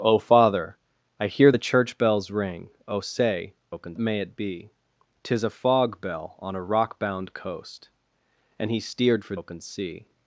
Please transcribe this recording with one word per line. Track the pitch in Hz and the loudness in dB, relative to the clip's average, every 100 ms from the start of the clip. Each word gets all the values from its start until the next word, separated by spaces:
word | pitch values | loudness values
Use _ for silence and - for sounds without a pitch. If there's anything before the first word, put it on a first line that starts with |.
"O | 110 110 | 4 2
father! | - 117 113 95 82 - _ _ _ _ | 6 6 8 2 -6 -14 _ _ _ _
I | 104 | -6
hear | - 139 | 6 6
the | 123 | 6
church | - 127 120 - | 2 0 0 0
bells | 113 107 95 | 0 0 -2
ring, | 104 98 87 90 _ - | -4 -4 -8 -14 _ -8
O | 104 | -6
say, | - - 117 90 87 _ _ | -6 -2 0 -2 -8 _ _
open | 85 90 82 | -14 -12 -4
may | 113 104 | -4 -2
it | 95 | -6
be?" | 107 101 87 107 _ _ _ _ _ | -8 -8 -8 -14 _ _ _ _ _
"Tis | - 120 | -4 -2
a | 107 | -2
fog | - 127 131 123 - | -2 0 2 0 -2
bell | 95 82 82 - | -8 -8 -10 -12
on | 95 95 | -10 -8
a | |
rock | 90 107 110 - | -2 0 -2 -4
bound | 104 95 92 | -6 -6 -10
coast!" | - 95 82 - - - _ _ _ _ _ _ _ | -12 -12 -12 -14 -20 -20 _ _ _ _ _ _ _
And | 107 | -4
he | 113 | -4
steered | - - 123 113 | -6 0 2 2
for | - | -2
open | 95 - 85 | -10 -10 -16
sea. | - - 92 85 113 _ | -14 -10 -10 -10 -18 _